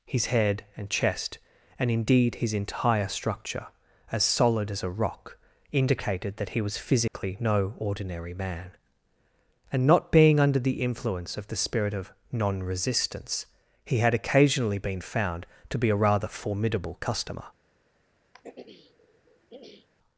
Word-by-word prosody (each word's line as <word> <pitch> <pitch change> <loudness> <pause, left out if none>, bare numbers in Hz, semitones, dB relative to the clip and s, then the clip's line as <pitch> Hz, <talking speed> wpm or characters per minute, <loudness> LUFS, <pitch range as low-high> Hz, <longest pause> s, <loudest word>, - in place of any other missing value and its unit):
His 125 -5 0
head 105 -4 +1
and 100 -1 -9
chest, 100 - -1 0.4
and 125 -2 +1
indeed 120 +1 +3
his 110 -2 -2
entire 105 0 0
structure, - - -5 0.5
as - - +3
solid 110 -3 +3
as 100 - -4
a 90 - -3
rock, 110 +4 -5 0.4
indicated 105 -8 0
that 100 -4 -5
he 115 - -1
was 105 0 -3
physically 115 -6 -1
no 105 -3 +1
ordinary 95 -5 -6
man; 90 -1 -7 1.0
and 130 -1 +1
not 175 +3 +5
being 155 -2 +9
under 140 -1 +4
the 130 0 -1
influence 115 -7 -3
of 105 -1 -8
the 110 - -7
spirit 105 -1 0
of 100 0 -8 0.2
"non 100 -5 -1
resistance," 95 +6 -1 0.4
he - - 0
had 115 +1 +4
occasionally 130 -4 +4
been 95 -2 -5
found 90 -3 -3 0.2
to - - -2
be 120 -2 +2
a 105 0 +2
rather 105 -2 +3
formidable 105 -4 -3
customer. - - -5
105 Hz, 135 wpm, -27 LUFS, 100-120 Hz, 1.0 s, being